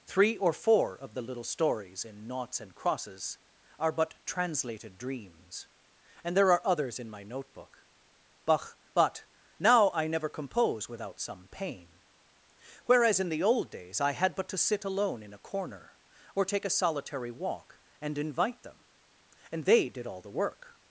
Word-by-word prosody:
Three 205 +3 +4
or 180 -4 +3
four 220 +7 +3
of 135 - -13
the 130 - -4
little 120 0 -8
stories 100 - -1
in 110 -1 -15
Noughts 125 -1 -4
and - - -15
Crosses - - -3 0.4
are 160 0 +2
but 160 0 0
translated 120 - -3
dreams, 95 -8 -9 0.6
and 170 +1 -3
there 195 -1 +7
are 175 - +6
others 150 - +1
in 120 -2 -9
my 105 -2 -12
notebook; 130 +6 -12 0.6
but - - +2 0.2
but - - +3 0.3
now 225 -5 +8
I 160 -2 0
never 160 -1 -1
compose 150 - -1
without 120 -2 -9
some 90 +1 -7
pain, 90 - -9 0.8
whereas 235 -5 +7
in 190 -2 0
the 160 +1 -1
old 230 +4 +3
days 90 +8 -5
I 140 0 +4
had 185 +5 +1
but 190 - -4
to 190 - -5
sit 205 +3 +3
alone 195 - -1
in 105 -1 -15
a - - -15
corner 195 - -8 0.4
or 195 0 +3
take 200 +1 -1
a - - 0
solitary 145 -8 0
walk 120 - -7 0.2
and 150 0 -5
invite 170 - -1
them, - - -18 0.6
and - - -5
they 465 - +7
did - - -9
all - - -9
the - - -15
work. - - -4
155 Hz, 170 wpm, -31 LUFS, 120-195 Hz, 0.8 s, now